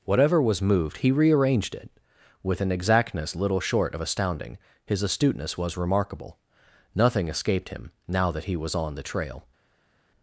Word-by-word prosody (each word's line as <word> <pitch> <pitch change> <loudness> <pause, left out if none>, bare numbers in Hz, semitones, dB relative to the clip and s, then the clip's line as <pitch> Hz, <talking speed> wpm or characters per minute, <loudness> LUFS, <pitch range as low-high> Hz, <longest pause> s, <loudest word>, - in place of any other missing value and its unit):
Whatever 150 +5 +4
was 110 -7 +1
moved 95 -6 +1
he 130 - +3
rearranged 135 -6 +3
it - - -15 0.5
with 95 -1 -2
an 95 -2 0
exactness 90 -3 +1
little 95 +2 0
short - - 0
of - - -6
astounding. - - -3 0.3
His 105 -2 -1
astuteness 100 - +1
was 85 0 -3
remarkable. 95 +3 -3 0.6
Nothing 110 -6 +3
escaped 95 +3 -1
him, - - -13 0.2
now 90 -1 +1
that 80 +2 -7
he 95 -3 -2
was 80 0 -4
on 80 -4 -3
the 70 - -9
trail. - - -6
95 Hz, 160 wpm, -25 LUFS, 85-115 Hz, 0.6 s, Whatever